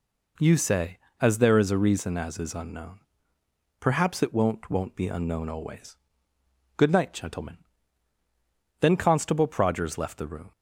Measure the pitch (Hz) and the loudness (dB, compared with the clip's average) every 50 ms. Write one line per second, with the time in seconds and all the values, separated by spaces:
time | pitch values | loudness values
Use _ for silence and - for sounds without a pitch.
0 | _ _ _ _ _ _ _ - 151 160 170 - - - 104 92 85 92 - _ | _ _ _ _ _ _ _ 2 4 4 4 4 2 0 0 0 -2 -4 -8 _
1 | _ _ _ _ 131 117 107 110 123 113 110 110 104 92 101 98 101 104 101 95 | _ _ _ _ 0 0 4 4 4 6 6 4 4 2 2 2 4 2 2 2
2 | - 92 87 87 80 82 82 - 85 78 - 85 80 82 82 82 82 82 95 101 | -2 -4 -4 -4 -6 -6 -8 -8 -8 -8 -8 -10 -10 -10 -12 -14 -14 -14 -18 -20
3 | _ _ _ _ _ _ _ _ _ _ _ _ _ _ _ _ - 143 131 156 | _ _ _ _ _ _ _ _ _ _ _ _ _ _ _ _ -2 -2 0 0
4 | 180 180 - - 147 - - 110 110 113 110 - - - - 92 95 95 _ - | -2 -2 0 -2 -2 0 2 2 2 2 0 -2 -8 -4 -2 -2 -2 -4 _ -6
5 | 92 95 95 87 85 82 85 82 80 80 80 80 82 - - - - - - _ | -6 -4 -4 -4 -4 -4 -4 -4 -6 -8 -8 -10 -10 -12 -14 -14 -18 -20 -20 _
6 | _ _ _ _ _ _ _ _ _ _ _ _ _ _ _ - 147 147 165 190 | _ _ _ _ _ _ _ _ _ _ _ _ _ _ _ 2 2 4 4 0
7 | 151 - - - - 82 - - 82 78 - _ _ _ _ _ _ _ _ _ | 0 -2 -8 -12 -12 -10 -10 -10 -12 -12 -16 _ _ _ _ _ _ _ _ _
8 | _ _ _ _ _ _ _ _ _ _ _ _ _ _ _ _ - 156 180 180 | _ _ _ _ _ _ _ _ _ _ _ _ _ _ _ _ 2 2 2 2
9 | - 170 165 151 - - 156 151 156 147 - - 101 90 87 98 87 78 - - | 2 2 2 2 0 -4 0 0 0 -2 2 0 0 0 2 -2 -4 -6 -4 -6
10 | 80 - - - 80 76 80 78 92 101 _ _ | -8 -8 -8 -12 -12 -10 -10 -14 -16 -20 _ _